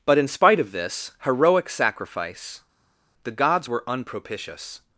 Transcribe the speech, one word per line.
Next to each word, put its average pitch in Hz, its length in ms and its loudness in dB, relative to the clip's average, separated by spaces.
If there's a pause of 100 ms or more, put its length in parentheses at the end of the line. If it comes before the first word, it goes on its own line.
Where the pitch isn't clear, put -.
But 143 120 6
in 143 100 2
spite 185 320 4
of 101 120 -4
this 92 400 -8 (120)
heroic 156 460 2
sacrifice, - 920 -4 (640)
the 120 60 -6
gods 143 400 0
were 120 200 -4
unpropitious. - 920 -10 (160)